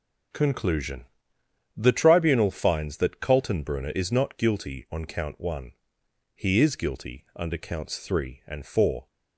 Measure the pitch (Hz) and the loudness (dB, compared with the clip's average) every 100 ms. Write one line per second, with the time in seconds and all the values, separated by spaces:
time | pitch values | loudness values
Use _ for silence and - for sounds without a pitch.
0 | _ _ _ - 147 135 95 78 67 67 | _ _ _ -2 0 0 0 0 -2 -10
1 | - _ _ _ _ _ _ - 120 120 | -14 _ _ _ _ _ _ 2 2 6
2 | 160 175 160 127 101 - 95 80 76 - | 6 6 4 4 2 2 0 2 -4 -2
3 | 87 - - 131 - 90 73 69 67 92 | -2 -2 2 2 2 -4 -2 -4 -4 -4
4 | 90 120 135 - 113 104 - 67 - 82 | 0 0 0 0 0 0 -6 -10 -8 -8
5 | 78 - 76 - 87 76 62 _ _ _ | -6 -6 -6 -4 -6 -6 -10 _ _ _
6 | _ _ _ _ 92 98 151 - 78 67 | _ _ _ _ 2 4 4 2 -4 -4
7 | 62 64 _ - 85 82 - 82 - - | -10 -14 _ -8 -6 -6 -6 -8 -6 -10
8 | - 90 67 64 - 73 67 - 95 64 | -2 -2 -2 -12 -12 -12 -4 2 2 0
9 | _ _ _ | _ _ _